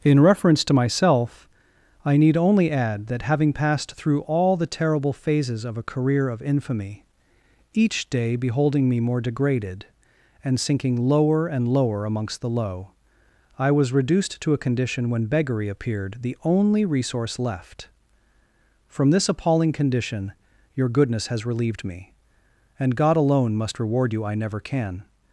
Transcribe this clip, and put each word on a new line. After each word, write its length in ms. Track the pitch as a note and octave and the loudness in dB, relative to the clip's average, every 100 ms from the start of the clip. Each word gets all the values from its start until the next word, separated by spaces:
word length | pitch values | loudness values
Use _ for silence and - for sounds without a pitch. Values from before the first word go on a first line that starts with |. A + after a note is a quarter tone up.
In 160 | D3+ C#3 | 6 8
reference 440 | D#3+ G3+ F3 D3+ | 6 6 4 4
to 100 | - | 4
myself, 720 | C#3 A#2+ - F#3 C3 A#2+ - _ _ _ _ _ _ | 2 2 2 4 4 0 -10 _ _ _ _ _ _
I 140 | D3 C#3+ | 0 4
need 180 | D#3 | 4
only 360 | D#3 F3 G#3 E3 | 4 4 4 2
add 340 | C#3+ A#2 G#2 | 0 -2 -4
that 160 | G#2+ B2 | -6 -6
having 300 | - D3+ D3+ | -2 2 2
passed 380 | C#3 D3+ D3 - | 2 0 0 -4
through 300 | - D#3 C#3+ | -6 -2 -2
all 360 | - D#3+ F#3 F#3 | 0 0 2 0
the 80 | |
terrible 480 | E3+ - D#3+ D3+ C#3+ | -2 -2 0 0 -2
phases 500 | C3 - D3+ B2+ A2+ | -4 -2 0 -2 -6
of 140 | A#2+ A2+ | -6 -8
a 60 | |
career 440 | - C3+ C3 C#3 C3+ | -8 -2 0 0 0
of 140 | A#2 | -4
infamy, 640 | C#3+ C#3+ - A#2 G2 G#2 _ _ _ _ _ _ _ | -2 -2 -2 -6 -6 -14 _ _ _ _ _ _ _
each 340 | A3 A3 - - | 0 0 0 -4
day 260 | B2+ A#2 | -2 0
beholding 540 | A#2+ B2+ A#2+ D3 C#3+ B2+ | -2 -2 0 2 2 2
me 100 | A#2+ | 2
more 220 | A#2 B2 | 0 -2
degraded, 640 | A#2+ A#2 C#3 C3 G2+ F#2+ - _ _ _ _ _ | -4 -2 0 0 -4 -12 -18 _ _ _ _ _
and 160 | C3+ C3 | -4 -2
sinking 480 | - C#3 C3 A#2+ B2 | 0 0 0 0 2
lower 380 | D3 D3+ D#3 | 2 2 2
and 220 | E3+ C#3 A#2+ | 0 -2 0
lower 360 | C3+ B2 G#2 | 0 0 -2
amongst 380 | G#2+ G#2+ G#2+ - | -4 -4 -6 -6
the 80 | B2 | -4
low, 400 | A#2 G#2+ F2+ F#2+ _ _ _ _ _ _ - | -4 -4 -8 -12 _ _ _ _ _ _ -4
I 120 | C3+ | 0
was 220 | D3 C3 | 2 2
reduced 480 | C3+ C3 F#3 F#3+ - | 2 2 2 0 -4
to 120 | - | -2
a 100 | C#3+ | 0
condition 480 | C3 A#2+ B2+ - A#2+ | 0 0 -2 -2 -2
when 160 | A#2 A2 | -2 0
beggary 420 | D3+ C#3 A2 G#2 | -2 0 -2 -4
appeared 480 | G2 B2 G#2 G2 A2+ | -6 -6 -4 -6 -6
the 140 | B2 - | -8 -4
only 420 | E3 F#3 G#3 G#3+ | 0 2 2 2
resource 540 | G#3 C#3 B2 B2 A#2 - | 0 -2 -2 -6 -6 -4
left 500 | B2 F#2 - - - _ _ _ _ _ _ _ _ _ _ | -6 -6 -12 -20 -20 _ _ _ _ _ _ _ _ _ _
From 240 | - C#3 | 0 2
this 180 | F#3 - | 2 0
appalling 420 | F#3 E3+ E3 D#3+ | -2 0 2 0
condition 600 | D3 C#3+ B2 - G#2+ G2 - _ _ _ | 0 -2 -2 -4 -8 -8 -12 _ _ _
your 160 | - B2+ | -4 0
goodness 380 | C3 C3+ A2+ - | 2 2 0 -4
has 180 | A#2 | -6
relieved 400 | A#2 A#2 A#2 G#2+ | -4 -2 -4 -4
me; 300 | G2 F2 F2+ _ _ _ _ _ _ _ | -10 -12 -18 _ _ _ _ _ _ _
and 160 | C3 | -2
God 220 | A#2+ D3+ E3 | 2 2 2
alone 380 | C#3 C#3 A#2+ | 2 2 2
must 240 | G#2+ A2 - | 0 -4 -4
reward 360 | A2 B2 B2+ | -2 0 0
you, 120 | G#2+ | -2
I 120 | G#2 G#2+ | -4 -4
never 240 | G#2+ G#2 | -4 -8
can!" 420 | - C3+ G#2 F#2 - _ _ | -6 -4 -4 -8 -14 _ _